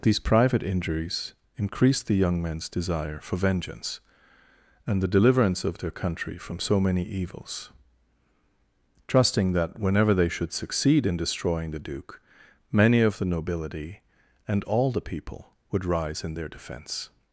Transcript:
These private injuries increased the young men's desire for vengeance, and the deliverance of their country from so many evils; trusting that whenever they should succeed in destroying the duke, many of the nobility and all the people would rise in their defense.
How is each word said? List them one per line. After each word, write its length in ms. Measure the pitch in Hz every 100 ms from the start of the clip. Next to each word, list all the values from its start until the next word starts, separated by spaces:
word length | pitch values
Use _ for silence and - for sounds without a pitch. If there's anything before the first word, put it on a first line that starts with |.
These 180 | 113 104
private 440 | - 113 127 110
injuries 720 | - 92 87 80 82 - - _ _ -
increased 500 | 101 - 131 135 -
the 80 |
young 260 | 101 92 87
men's 280 | 85 80 -
desire 500 | 90 85 80 76 76
for 180 | - 90
vengeance, 640 | 95 92 - - - - _ _ _ _ _ _ _ _ -
and 120 | 98
the 200 | 92 98
deliverance 480 | 117 127 104 90
of 140 | 92 87
their 120 | 85
country 460 | - 92 82 - -
from 240 | - 87
so 180 | - 101
many 240 | 95 90
evils; 720 | 87 95 87 - - - - - _ _ _ _ _ _ _ _ _ _ _ _ -
trusting 420 | 131 120 - 95
that 260 | 87 85 -
whenever 360 | 98 101 107
they 160 | 92 87
should 240 | - 85
succeed 520 | - - - 135 151
in 120 | 110 85
destroying 540 | 82 - 92 82 80
the 100 | 76
duke, 400 | - 69 - - _ _ - _ _
many 300 | 104 113 120
of 180 | 110 -
the 60 |
nobility 760 | 92 85 80 85 78 80 78 95 _ _ _ _ -
and 160 | 101
all 300 | - 110 131
the 80 | 113
people 560 | - 80 - - - _ _
would 140 | 98
rise 400 | 92 85 78 78
in 120 | 82
their 120 | 80 78
defense. 640 | - - 65 - - - _ _